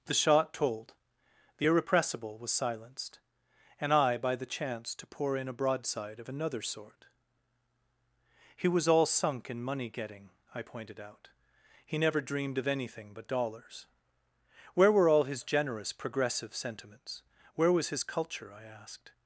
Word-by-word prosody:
The -, -, -3 dB
shot 155 Hz, 0 st, +6 dB
told; 115 Hz, -7 st, -3 dB, 0.6 s
the 150 Hz, -, +3 dB
Irrepressible 155 Hz, -, +2 dB
was 120 Hz, -1 st, -2 dB
silenced; 115 Hz, +2 st, -4 dB, 0.6 s
and 145 Hz, 0 st, +1 dB
I 130 Hz, -5 st, +5 dB
by 130 Hz, 0 st, -1 dB
the 130 Hz, -, -9 dB
chance 120 Hz, -4 st, -5 dB
to -, -, -13 dB
pour 140 Hz, -2 st, -3 dB
in 130 Hz, -1 st, -5 dB
a -, -, -6 dB
broadside 120 Hz, -4 st, -2 dB
of 115 Hz, -, -16 dB
another 140 Hz, -3 st, -4 dB
sort. -, -, -8 dB, 1.5 s
He 180 Hz, -, +1 dB
was 175 Hz, -2 st, +2 dB
all 160 Hz, -1 st, +7 dB
sunk 145 Hz, -6 st, 0 dB
in 120 Hz, -1 st, -7 dB
money 130 Hz, -1 st, -4 dB
getting, 105 Hz, -4 st, -10 dB, 0.2 s
I -, -, -6 dB
pointed -, -, -13 dB
out; -, -, -17 dB, 0.5 s
he 155 Hz, -, -5 dB
never 155 Hz, -1 st, +2 dB
dreamed 140 Hz, -1 st, -3 dB
of 130 Hz, -, -5 dB
anything 120 Hz, -6 st, -4 dB
but 115 Hz, -, -14 dB
dollars. 120 Hz, -4 st, -5 dB, 0.9 s
Where 195 Hz, +3 st, +9 dB
were 190 Hz, -5 st, +6 dB
all 150 Hz, -1 st, +7 dB
his 140 Hz, -2 st, -6 dB
generous, 135 Hz, -9 st, -1 dB
progressive 120 Hz, -4 st, -2 dB
sentiments? 110 Hz, -3 st, -9 dB, 0.3 s
Where 165 Hz, +2 st, +5 dB
was 170 Hz, -4 st, +2 dB
his 145 Hz, -4 st, -1 dB
culture? 165 Hz, -, -6 dB
I 105 Hz, +2 st, -18 dB
asked. 110 Hz, -1 st, -16 dB
130 Hz, 155 wpm, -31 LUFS, 115-150 Hz, 1.5 s, Where